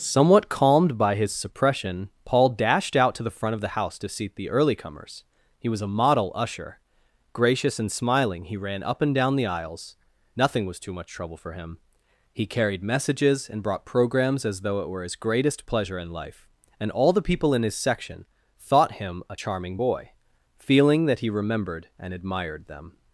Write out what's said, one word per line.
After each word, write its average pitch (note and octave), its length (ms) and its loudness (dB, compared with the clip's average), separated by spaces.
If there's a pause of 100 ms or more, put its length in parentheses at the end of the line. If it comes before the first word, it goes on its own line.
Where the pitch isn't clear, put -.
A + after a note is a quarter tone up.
Somewhat F3 480 6
calmed C#3+ 480 4
by G#2 160 4
his G#2 180 0
suppression, G2 760 -2 (160)
Paul B2+ 240 4
dashed A#2+ 460 0
out B2+ 180 4
to - 100 -10
the A2+ 60 -2
front A2 240 -4
of G#2+ 80 -4
the G2+ 140 -6
house G2 240 -4
to G2+ 100 -8
seat - 300 -8
the G2 120 -8
early C3+ 240 2
comers. - 520 -12 (320)
He B2 100 -6
was A2 140 -2
a G2+ 100 -4
model A#2 420 2
usher; G2+ 460 -6 (540)
gracious B2 460 2
and G#2+ 120 -2
smiling A#2+ 540 0
he G#2+ 100 -8
ran G2 260 -6
up B2+ 200 -4
and D3 120 2
down C3+ 220 2
the B2+ 100 0
aisles; E2+ 520 -8 (400)
nothing B2 280 2
was F2+ 140 -8
too G2 140 -10
much F2 180 -10
trouble E2+ 240 -10
for E2+ 160 -12
him; E2+ 280 -10 (520)
he A2+ 140 -2
carried G2+ 360 0
messages C#3 680 0
and G#2+ 120 -6
brought G2 220 -4
programs B2+ 640 2
as G2 160 -2
though G2+ 180 -2
it E2 80 -6
were F#2 160 -6
his F2 140 -10
greatest B2 480 0
pleasure F#2+ 340 -2
in E2+ 140 -10
life, - 340 -12 (320)
and G#2+ 120 -2
all C#3+ 200 4
the F#3 160 0
people D#3+ 260 2
in A#2 100 2
his G#2 120 -2
section - 480 -4 (340)
thought - 460 2
him F2+ 260 -6
a G2 60 -10
charming F#2 460 -6
boy, A#2 340 -2 (480)
feeling D3 460 4
that C3+ 160 0
he A2+ 80 -2
remembered G#2 580 -4 (140)
and F2 120 -10
admired F2 540 -6
them. D2+ 300 -16 (160)